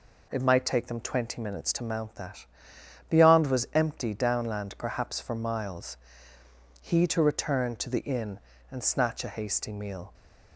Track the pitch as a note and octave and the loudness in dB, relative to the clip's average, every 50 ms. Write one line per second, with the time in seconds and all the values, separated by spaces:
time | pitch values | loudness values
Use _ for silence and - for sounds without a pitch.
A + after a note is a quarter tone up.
0 | _ - - - - _ - B2+ C3 C3 B2+ B2+ B2+ - - B2 - - A#2+ A#2 | _ -20 -20 -20 -12 _ -4 0 4 4 4 4 4 2 -2 -2 0 -2 -8 -6
1 | - - - C3 A#2 A2+ - - A2+ G#2 G2+ E2 - - - - B2 A2+ A2 A2 | -6 -2 -2 -2 -2 -2 -6 -6 -6 -4 -6 -4 -6 -6 -6 -4 -4 -4 -4 -4
2 | A2 G#2+ _ - F#2+ F2+ G2+ - - _ _ - - - - - - - - - | -6 -8 _ -10 -12 -10 -12 -16 -20 _ _ -20 -20 -20 -20 -20 -20 -20 -20 -20
3 | - - D#3+ D#3+ D#3+ D#3+ E3 E3 D#3 C3+ C3+ B2 - - - D#3 D#3 D#3 - - | -6 2 6 8 10 10 10 8 6 4 2 0 0 2 2 2 2 2 -2 -4
4 | - A2+ G#2 - B2 A#2+ B2 A#2+ A#2 A#2 A2 G#2 G2+ G2+ - - - A#2 - - | -4 -4 -2 0 0 0 0 0 -2 -2 -4 -4 -6 -8 -8 -6 -6 -6 -4 -4
5 | B2 - - - - - A#2 A2+ A2+ A2+ A2+ A2 G#2+ G2 F2+ E2+ - - - - | -6 -6 -6 -10 -6 -6 -6 -4 -2 -2 -2 -2 -4 -6 -8 -8 -10 -12 -16 -16
6 | - - - - - - - - - - - - - - - - - - F3 E3 | -20 -20 -20 -20 -20 -20 -20 -20 -20 -20 -20 -20 -20 -20 -20 -20 -4 0 2 2
7 | F3 E3 - F3 D#3 D3 D3 - - - C#3+ C3 B2 A#2+ A#2 A2+ - B2 B2 A#2 | 2 2 2 4 4 4 2 0 -2 -2 0 0 0 -2 -2 -6 -6 -2 -2 -2
8 | - - C3+ A#2+ A2 G#2+ G2 G2 - - - - - - C3+ B2+ - - - D3 | -2 0 -2 -2 -2 -4 -6 -10 -12 -20 -20 -20 -18 -12 -10 -4 -4 -2 0 0
9 | B2+ A#2 - - - G#2+ - - G#2+ G2+ - - - A2+ G#2 G2+ G#2 G2+ G2 F2+ | 0 0 -2 -6 -10 -8 -6 -6 -4 -4 -4 -6 -6 -6 -8 -6 -6 -6 -6 -8
10 | F2 - - - - - - - - - - | -10 -12 -16 -20 -20 -20 -20 -20 -20 -20 -20